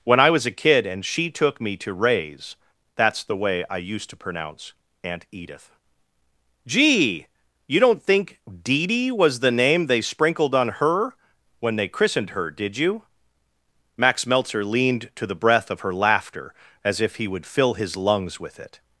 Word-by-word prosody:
When 125 +2 +5
I 135 - +8
was 155 -7 +1
a - - -1
kid 155 - +4
and 95 +1 -8
she 165 +8 -1
took 145 -4 -1
me 100 -4 -5
to 100 - -8
raise, 90 -7 -2 0.4
that's - - +1
the - - -5
way 95 -3 -2
I - - -6
used 105 +4 -9
to - - -16
pronounce 80 -4 -10 0.3
Aunt 85 -1 -8
Edith. 90 -4 -16 0.9
Gee! 285 +5 +4 0.4
you - - +2
don't 245 -3 +4
think 195 -2 +1 0.2
Dee 140 +8 +1
Dee 245 +4 0
was 155 - +2
the 130 0 +3
name 140 +8 +3
they 125 -6 +2
sprinkled 155 +2 0
on 125 -2 +3
her 105 - -1 0.5
when 115 -2 -3
they 100 -2 -1
christened - - -1
her, - - -5
did 100 +1 -7
you?" 190 +9 -1 0.9
Max 130 0 +3
Meltzer 125 -4 0
leaned 120 +2 0
to 115 - -7
the 100 - -6
breath 115 +5 +3
of - - -7
her 95 -2 -4
laughter 105 +2 0 0.3
as 100 +1 -1
if 110 - -1
he 115 - -5
would 95 -5 -8
fill 130 -4 +1
his 95 -6 -6
lungs 95 -2 -2
with - - -14
it. - - -18
115 Hz, 180 wpm, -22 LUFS, 100-145 Hz, 0.9 s, I